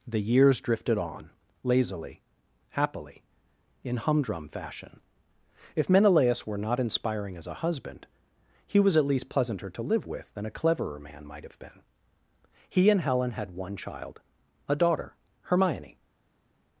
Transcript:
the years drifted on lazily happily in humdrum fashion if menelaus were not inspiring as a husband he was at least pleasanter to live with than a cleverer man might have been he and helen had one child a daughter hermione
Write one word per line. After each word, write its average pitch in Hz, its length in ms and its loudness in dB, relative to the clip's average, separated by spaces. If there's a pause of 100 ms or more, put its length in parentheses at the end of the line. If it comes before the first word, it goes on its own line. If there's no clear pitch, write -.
the 113 120 -2
years 131 400 6
drifted 117 380 0
on 85 320 -6 (340)
lazily 98 580 -2 (500)
happily - 500 -4 (640)
in 120 140 -4
humdrum 113 520 -2
fashion - 500 -12 (760)
if 156 160 0
menelaus 180 560 6
were 107 100 -4
not 110 220 0
inspiring 110 580 -2
as 80 80 -12
a 85 160 -8
husband 147 460 -6 (580)
he - 140 4
was 196 180 6
at 147 80 4
least 139 240 0
pleasanter 113 400 0
to 104 140 -8
live 156 240 -2
with 76 260 -8
than 104 120 -6
a 107 60 -6
cleverer 120 460 -2
man 73 300 -14
might 76 160 -12
have - 180 -16
been - 220 -16 (880)
he 185 200 4
and 202 120 2
helen 127 300 0
had 104 200 -8
one 92 240 -8
child 69 460 -12 (480)
a 175 60 2
daughter 170 400 -2 (280)
hermione 170 560 -2 (800)